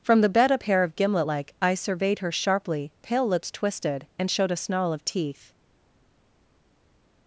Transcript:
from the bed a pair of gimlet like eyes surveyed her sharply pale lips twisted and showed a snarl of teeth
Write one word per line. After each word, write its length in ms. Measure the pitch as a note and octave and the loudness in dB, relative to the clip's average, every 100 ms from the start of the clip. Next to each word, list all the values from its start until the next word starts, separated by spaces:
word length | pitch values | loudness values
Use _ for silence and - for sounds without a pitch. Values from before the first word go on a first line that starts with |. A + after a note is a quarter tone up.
from 180 | - A3+ | 4 4
the 80 | G#3 | 6
bed 200 | G3+ C4 | 4 4
a 80 | |
pair 300 | C4 - F#3+ | 2 2 2
of 100 | F3 | 2
gimlet 320 | - G3 G3 | 0 0 2
like 300 | D3+ D3 C#3+ _ | 0 -2 -6 _
eyes 180 | F#3 F#3 | -2 0
surveyed 380 | - F3+ G3 G#3 | -4 -2 -2 -2
her 120 | F3+ | -4
sharply 640 | - - G3 - D3+ D3 _ | -2 0 -2 -2 -6 -6 _
pale 260 | - A#3+ A#3+ | -4 -2 0
lips 240 | F3+ - | -2 -4
twisted 580 | - G3+ - D#3 C#3 - - | -4 -4 -2 -4 -4 -8 -6
and 120 | F#3 | -4
showed 200 | - F#3+ | 0 -2
a 60 | E3+ | -2
snarl 360 | - F#3 F3+ | -4 -2 -2
of 140 | D#3 - | -2 -4
teeth 480 | G3 D3+ - - _ _ _ _ _ _ _ _ _ _ _ _ _ _ _ _ _ | -4 -4 -8 -20 _ _ _ _ _ _ _ _ _ _ _ _ _ _ _ _ _